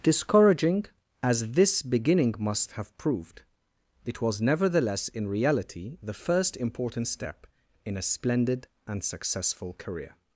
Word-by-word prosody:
Discouraging 190 +2 +5 0.3
as 115 -3 0
this 190 +7 +5
beginning 125 +1 +2
must 105 0 -1
have 105 -2 -11
proved, 120 - -5 0.6
it 120 - -8
was 115 -3 -2
nevertheless 155 - +1
in 110 -3 -6
reality 115 - -2
the 105 -1 -9
first 185 - 0
important 120 -1 -4
step - - -6 0.4
in 100 - -6
a - - -7
splendid 120 +7 0 0.2
and 100 -3 -7
successful 90 0 -2
career. - - -11
120 Hz, 130 wpm, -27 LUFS, 105-155 Hz, 0.6 s, Discouraging